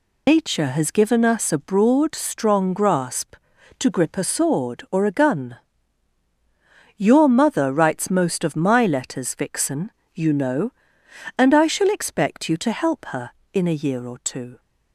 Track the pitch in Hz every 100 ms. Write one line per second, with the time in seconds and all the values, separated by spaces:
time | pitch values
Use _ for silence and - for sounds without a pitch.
0 | _ _ - 320 - - 143 135 156 -
1 | 214 240 233 226 - 151 - 196 226 262
2 | 302 - - - 220 202 185 185 208 151
3 | 127 - - - _ _ _ _ 262 185
4 | 160 - 175 - 330 196 123 120 - 190
5 | 208 185 285 170 123 120 _ _ _ _
6 | _ _ _ _ _ _ _ _ _ _
7 | 202 285 302 240 302 160 135 139 160 -
8 | - 185 175 - 160 156 180 240 220 139
9 | 131 - 123 - 143 - - 143 208 _
10 | _ - 160 143 131 127 220 _ _ _
11 | _ - - - 262 302 320 - 392 415
12 | - - 151 - - 160 - 214 330 311
13 | - 127 120 _ _ 202 175 151 147 127
14 | 123 123 - 143 123 123 _ _ _